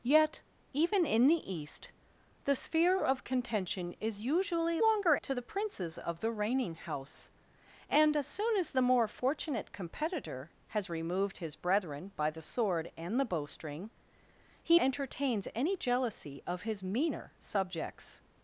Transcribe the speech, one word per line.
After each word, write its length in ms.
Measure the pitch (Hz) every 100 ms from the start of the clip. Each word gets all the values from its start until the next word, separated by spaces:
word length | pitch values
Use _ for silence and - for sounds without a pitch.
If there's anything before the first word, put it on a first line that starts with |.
Yet, 380 | 240 302 311 - _ _ _
even 320 | 277 330 381
in 220 | 240 220 262
the 260 | 339 -
East, 380 | 175 147 - - - _ _ _ _
the 100 | -
sphere 460 | 277 - 320 349 381
of 220 | 302 262
contention 720 | - 254 - 214 185 196 175 -
is 260 | 220 202
usually 560 | 226 330 381 339 330 339
longer 340 | 440 427 392 294
to 100 | -
the 80 | 247
princes 560 | 240 392 427 - 170 -
of 240 | 165 160
the 100 | 226
reigning 440 | 214 208 262 208 160
house, 540 | - 143 135 - - _ _ _ - - -
and 260 | 302 311 302
as 120 | 269
soon 280 | - 453 427
as 140 | 330
the 120 | 262
more 260 | 247 247 220
fortunate 680 | - 254 302 - 254 -
competitor 800 | - 170 - 320 320 165 131 147 _ _
has 220 | 214 190
removed 480 | 165 165 185 196 -
his 180 | 165 -
brethren 560 | 175 196 185 143 190 -
by 140 | 156
the 120 | 156
sword 500 | - - 214 170 156 -
and 240 | 170 240
the 60 | 254
bowstring, 680 | 165 147 - 156 147 214 _ _ _ _ - - -
he 160 | -
entertains 760 | 339 269 262 269 - 269 220 -
any 220 | 220 294 392
jealousy 640 | 247 247 247 - 147 139 -
of 160 | 180
his 200 | 220 208
meaner 520 | 185 214 320 156 - _
subjects. 840 | - 202 185 165 113 - - - _ _